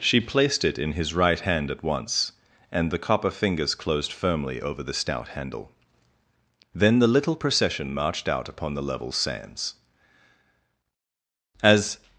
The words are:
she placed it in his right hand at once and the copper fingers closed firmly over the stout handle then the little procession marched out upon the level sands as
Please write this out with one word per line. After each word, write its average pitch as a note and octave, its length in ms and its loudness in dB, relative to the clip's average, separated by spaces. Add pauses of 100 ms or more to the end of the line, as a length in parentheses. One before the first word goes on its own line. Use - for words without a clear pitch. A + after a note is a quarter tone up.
she - 180 2
placed C#3 460 0
it D2+ 140 0
in D2+ 140 -2
his E2 200 -4
right F2 260 4
hand D#2 300 -2
at - 140 -8
once C#2+ 480 -4 (400)
and E2+ 180 0
the E2 80 -2
copper G2+ 320 0
fingers F2 460 -2
closed D2+ 360 -2
firmly D2 480 -2
over C#2+ 220 -6
the C2+ 140 -8
stout B1+ 340 -6
handle B1 400 -10 (1040)
then G#2+ 240 6
the A#2+ 100 6
little C#3+ 280 4
procession F2 600 -2
marched C#2+ 320 -2
out C2+ 220 -2
upon D2 280 -6
the C#2 60 -4
level C2 300 -6
sands G#1+ 600 -6 (1900)
as G#2 380 6 (180)